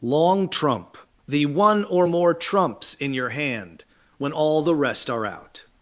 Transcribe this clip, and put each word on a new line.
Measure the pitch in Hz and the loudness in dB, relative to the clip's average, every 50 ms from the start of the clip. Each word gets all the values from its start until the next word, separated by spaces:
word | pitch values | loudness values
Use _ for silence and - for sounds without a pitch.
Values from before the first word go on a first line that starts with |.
| - | -2
Long | 120 139 156 165 180 185 196 190 - | 0 2 4 4 4 4 2 2 0
Trump, | - - 156 147 120 98 87 - - - - _ _ _ _ | 0 0 2 0 0 -2 -4 -14 -20 -20 -20 _ _ _ _
the | - 139 147 147 | -2 0 0 0
one | 147 139 170 202 214 214 208 202 | 0 2 2 4 4 4 2 -2
or | - 185 180 180 | 0 0 0 2
more | 170 170 175 175 170 165 | 2 2 2 2 2 2
trumps | 170 - - - 202 180 139 107 - - - - - | 0 -2 0 0 0 0 0 -4 -6 -6 -6 -6 -4
in | 143 139 135 | -6 -4 -4
your | 131 127 120 | -4 -6 -6
hand | 113 143 147 139 120 110 95 85 82 78 - _ _ _ _ _ _ | -6 -6 -6 -4 -6 -6 -10 -14 -18 -20 -20 _ _ _ _ _ _
when | _ 139 139 | _ -6 -6
all | 156 151 151 151 156 156 | -2 0 0 2 2 2
the | 147 170 165 | 2 2 2
rest | 147 143 123 110 - - 135 | 2 0 0 0 -4 -4 -4
are | 123 113 110 | -4 -4 -4
out. | 101 85 76 - - - - - _ _ _ | -6 -8 -12 -18 -20 -20 -20 -20 _ _ _